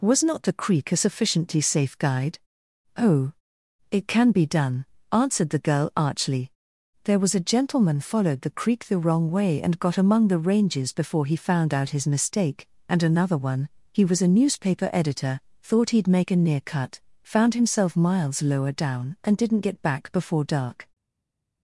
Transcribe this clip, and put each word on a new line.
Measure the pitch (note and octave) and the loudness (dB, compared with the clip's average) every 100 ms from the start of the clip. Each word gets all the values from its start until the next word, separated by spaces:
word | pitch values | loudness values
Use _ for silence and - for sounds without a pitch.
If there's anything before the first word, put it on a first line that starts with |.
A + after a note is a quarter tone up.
"Was | G3+ C4+ | 2 2
not | D#4+ D#4+ | 0 -2
the | - | -4
creek | - - E3 - | -4 0 0 0
a | E3+ | -2
sufficiently | - - - E3 D#3+ D#3 | -2 -2 -2 0 0 -2
safe | D3 D#3+ C#3 - | 0 0 -2 -2
guide?" | D3 B2+ C#3 - _ _ _ _ _ - | -2 0 -4 -8 _ _ _ _ _ 0
"Oh! | A#3 D3 C3+ - _ _ _ _ _ | 2 2 0 -8 _ _ _ _ _
it | G3+ - | -4 0
can | A3 B3 | 2 4
be | G3 D3+ | 4 2
done," | E3 C3+ B2+ - - _ | 2 0 -4 -8 -18 _
answered | G#3+ C4+ - D#3 | 0 0 -2 -2
the | D3+ | -2
girl | - C#3+ D3+ | 0 0 0
archly. | - D3 - - C3 C3 _ _ _ _ _ | -2 -2 -2 -4 -4 -6 _ _ _ _ _
"There | - G3+ | -2 0
was | F#3+ | 2
a | G3 F3 | 0 0
gentleman | A#3 C4+ C#4 F3+ D3 | 0 0 2 2 0
followed | - A3 F#3 C3+ | -2 0 0 0
the | D3+ | -6
creek | - - A#3+ - | -4 -2 -2 -2
the | F#3 | -2
wrong | E3 E3 E3 | 0 0 0
way, | F#3 G3+ C#3+ | 0 0 0
and | - E3+ | -2 0
got | F3+ F#3 | -2 2
among | F#3+ A3 G#3+ | 2 4 2
the | F3 | 2
ranges | E3+ G#3 G3 C#3 B2+ | 0 0 0 -2 -4
before | - D3+ D#3+ C#3 | -4 -4 -2 -2
he | |
found | D#3+ - F3 D#3+ | -2 0 0 0
out | C#3 C3+ | -2 -2
his | D3 D3 | -2 -2
mistake; | C#3+ - G#3+ E3 - - - - | -2 -2 -2 -2 -4 -18 -20 -4
and | F3+ | 0
another | E3 E3 F#3 D#3 | 2 2 0 -2
one, | C3 C3 C#3+ - _ | -2 -4 -6 -12 _
he | - | 0
was | F#3 F3+ | 2 2
a | F3+ | 4
newspaper | G3 C#4 - F#3+ F3+ F#3+ | 4 2 0 -4 -2 -2
editor, | F3+ D#3 C3+ C3+ C3+ - - | -2 -2 -2 -4 -6 -10 -20
thought | - A3+ A#3 | -2 0 2
he'd | A#3 F#3 | 2 4
make | F3+ F3 | 2 2
a | F3+ | 2
near | E3 C#3+ | 2 0
cut, | - C#3+ B2+ - - - | -2 -6 -6 -10 -20 -20
found | - G#3+ A#3 | -4 2 2
himself | A#3+ A#3 - F#3 E3+ | 2 0 2 0 2
miles | E3+ F#3+ C#3+ C#3 | 2 2 -2 -2
lower | D3 C#3 C#3 | 0 0 -2
down, | C#3 D3 B2 B2+ E3+ | -4 -4 -4 -8 -6
and | - | -2
didn't | G#3 A#3 A3+ G3 | 0 0 0 -2
get | - | -4
back | A3 D#3+ - | -4 -4 -4
before | F#3 - D#3 | -6 -2 -2
dark. | C#3+ D3+ B2 - - _ _ _ _ _ _ _ | 0 -2 -4 -10 -20 _ _ _ _ _ _ _